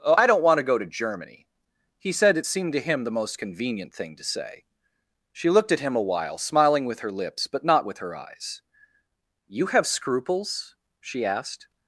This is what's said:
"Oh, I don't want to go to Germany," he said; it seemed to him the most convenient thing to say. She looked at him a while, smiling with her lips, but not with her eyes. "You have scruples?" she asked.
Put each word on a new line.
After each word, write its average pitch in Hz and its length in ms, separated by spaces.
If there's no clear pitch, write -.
"Oh, 151 140
I 233 100
don't 202 160
want 160 140
to 147 60
go 127 140
to 104 100
Germany," 101 600
he 190 120
said; 196 240
it 156 120
seemed 175 300
to 139 60
him 143 220
the 117 80
most 110 300
convenient 101 560
thing 80 220
to - 80
say. - 420
She - 160
looked 208 240
at 160 80
him 135 160
a 113 60
while, 85 340
smiling 147 480
with 120 160
her 107 120
lips, 95 340
but 135 180
not 156 220
with 98 120
her 87 160
eyes. - 460
"You 196 220
have 240 180
scruples?" - 920
she 123 240
asked. 101 440